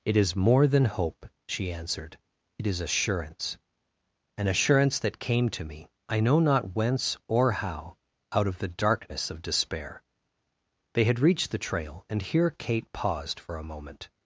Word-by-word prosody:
"It 110 0 +1
is 100 -5 +4
more 120 +9 +6
than 140 -1 +5
hope," 90 -8 -3 0.2
she 95 -2 -3
answered, 85 0 -6 0.4
"it - - -7
is 95 -4 -1
assurance; 85 -4 -1 0.8
an 100 - -1
assurance 135 +8 +4
that - - -3
came 120 -1 +1
to - - -6
me, 80 +1 -14 0.2
I 110 -1 0
know 125 +8 +5
not 135 - +2
whence 120 +4 0
or 125 +3 +4
how, - - -6 0.3
out 105 -1 +2
of 90 -2 -4
the 100 - -3
darkness 85 - -1
of 80 - -10
despair." - - -2 0.9
They 115 - +4
had 120 +2 +2
reached 160 +5 +4
the - - -2
trail, 85 +3 -6
and 105 -1 -2
here 165 - +2
Kate 115 -7 -4
paused - - -3
for 85 - -9
a 80 - -10
moment. 75 -2 -13
110 Hz, 170 wpm, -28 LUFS, 85-125 Hz, 0.9 s, more